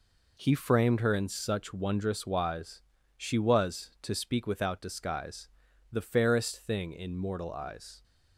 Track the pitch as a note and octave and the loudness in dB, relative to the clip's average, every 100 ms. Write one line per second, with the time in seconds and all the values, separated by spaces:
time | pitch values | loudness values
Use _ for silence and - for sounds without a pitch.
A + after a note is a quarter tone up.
0 | _ _ _ _ - C#3+ - A#2+ A#2+ A#2 | _ _ _ _ 2 2 4 4 6 4
1 | A2+ G#2 F#2+ - - G#2 - G2 G2 G2+ | 2 2 -2 -4 -2 -2 -4 -4 0 2
2 | G#2+ G#2 - F#2 E2+ E2 E2 - _ _ | 0 -2 -2 0 0 -2 -8 -18 _ _
3 | _ _ - A#2 G#2+ A#2 F#2 - - _ | _ _ -2 2 6 6 4 -4 -14 _
4 | - G2+ - B2 G#2+ G2 F#2+ F2+ F#2 - | -6 -4 -2 -2 -2 -2 -2 -2 -8 -8
5 | F#2 D2+ C#2+ - - _ _ _ _ A2+ | -4 -4 -6 -14 -18 _ _ _ _ -6
6 | - A#2+ A#2 A#2 A#2 - - G#2+ E2+ D#2+ | 2 4 6 4 2 -8 -4 -4 -4 -6
7 | F2+ F2+ F#2+ F2+ E2+ C#2 C2+ G#1+ - - | -6 -4 -2 -4 -6 -6 -8 -10 -16 -20
8 | _ _ _ | _ _ _